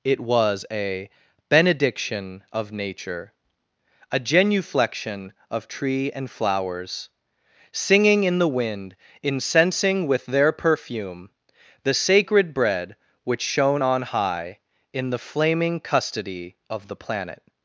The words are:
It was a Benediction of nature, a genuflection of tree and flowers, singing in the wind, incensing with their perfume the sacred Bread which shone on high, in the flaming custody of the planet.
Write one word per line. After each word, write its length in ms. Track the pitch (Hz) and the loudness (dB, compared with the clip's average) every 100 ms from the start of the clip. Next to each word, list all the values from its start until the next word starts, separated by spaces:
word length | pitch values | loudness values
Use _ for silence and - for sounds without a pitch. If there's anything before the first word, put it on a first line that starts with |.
It 160 | 135 135 | 0 -2
was 460 | 117 120 107 101 - | 2 2 4 0 -6
a 380 | 110 98 92 101 _ _ _ _ | -6 -4 -6 -8 _ _ _ _
Benediction 920 | 151 180 147 135 - - 107 95 92 _ | 4 6 4 0 0 -6 -6 -8 -14 _
of 180 | 113 104 | -6 -6
nature, 640 | 104 101 92 95 87 92 _ _ _ _ _ _ _ _ | -6 -6 -6 -8 -8 -10 _ _ _ _ _ _ _ _
a 80 | 135 | -4
genuflection 1120 | 117 165 202 208 - 139 113 - 110 101 95 _ _ | 2 4 6 2 0 0 0 0 -8 -8 -12 _ _
of 180 | 113 - | -6 -6
tree 440 | - 139 135 135 | -6 -2 -2 -4
and 180 | 131 131 | -6 -10
flowers, 800 | - 107 98 95 90 92 - - _ _ _ _ _ _ | -2 0 0 -2 -6 -8 -12 -14 _ _ _ _ _ _
singing 520 | - - 196 208 208 | -8 2 4 6 4
in 160 | 190 180 | 2 2
the 80 | 170 | 2
wind, 480 | 127 113 101 95 92 - - | 0 -2 -6 -12 -16 -20 -6
incensing 840 | 147 135 - 170 175 - 196 190 156 | -4 -2 2 4 4 0 -2 0 0
with 180 | 127 | -2
their 260 | - 135 147 | 0 2 2
perfume 760 | 151 165 156 - 117 98 87 92 _ _ _ - _ | 2 0 0 -4 -8 -8 -10 -18 _ _ _ -20 _
the 100 | 135 | -2
sacred 600 | 131 - 196 202 208 180 | 0 4 4 6 2 2
Bread 420 | 135 113 92 90 - _ _ | 0 2 0 -4 -14 _ _
which 180 | - 120 | -4 -4
shone 420 | - - 139 143 | -2 2 2 2
on 220 | 131 127 | 2 0
high, 560 | 123 117 98 85 85 107 _ _ _ | -2 -2 -2 -2 -8 -14 _ _ _
in 160 | 135 127 | -6 -4
the 100 | 123 | -4
flaming 600 | - 147 156 165 170 170 | -4 0 2 2 -2 -4
custody 760 | - 139 - - 98 90 87 _ _ | 0 0 0 -8 -8 -10 -12 _ _
of 180 | 107 101 | -10 -8
the 80 | 101 | -12
planet. 460 | - 107 90 - _ _ | -6 -6 -6 -12 _ _